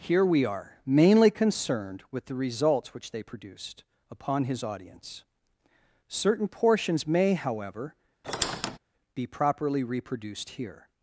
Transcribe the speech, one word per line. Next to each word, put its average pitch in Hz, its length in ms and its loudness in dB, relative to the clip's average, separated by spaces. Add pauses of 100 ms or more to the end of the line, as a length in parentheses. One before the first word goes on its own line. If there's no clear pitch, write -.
Here 185 240 2
we 160 200 4
are 98 380 -8
mainly 185 460 8
concerned 113 800 -2
with 131 160 -8
the - 80 -8
results 127 580 0
which - 200 -14
they 113 100 -8
produced - 640 -16 (260)
upon 139 360 -2
his 127 180 -4
audience. - 600 -12 (840)
Certain 208 400 0
portions 208 580 0
may, 185 280 2
however, 113 640 -6 (1160)
be 123 140 -6
properly 143 560 -2
reproduced 117 680 -8
here. 98 380 -14 (140)